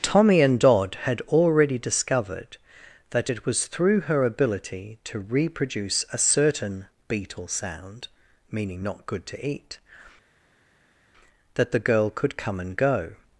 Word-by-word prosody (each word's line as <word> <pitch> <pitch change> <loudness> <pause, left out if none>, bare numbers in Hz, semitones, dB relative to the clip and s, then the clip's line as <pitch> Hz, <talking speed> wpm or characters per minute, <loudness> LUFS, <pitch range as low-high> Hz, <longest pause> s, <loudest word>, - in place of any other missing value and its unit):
Tommy 200 -4 +6
and 130 -3 +4
Dodd 100 -7 +5
had 125 -4 -2
already 155 -4 +3
discovered 120 -4 -2 0.5
that - - -2
it - - -5
was - - 0
through 195 +4 +2
her 150 -4 0
ability 110 -4 -3
to 110 - -8
reproduce 130 -3 -2
a - - -5
certain 130 -10 +2 0.2
beetle 95 -5 -7
sound 95 +4 -7 0.4
meaning 100 -3 -7
"not 100 -3 -8
good - - -8
to 135 - -9
eat" 145 - -9 1.8
that - - 0
the - - +1
girl 110 -3 +2
could 145 +6 -4
come 100 -4 -6
and 90 +1 -9
go. 130 -9 0
120 Hz, 135 wpm, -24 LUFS, 100-145 Hz, 1.8 s, Tommy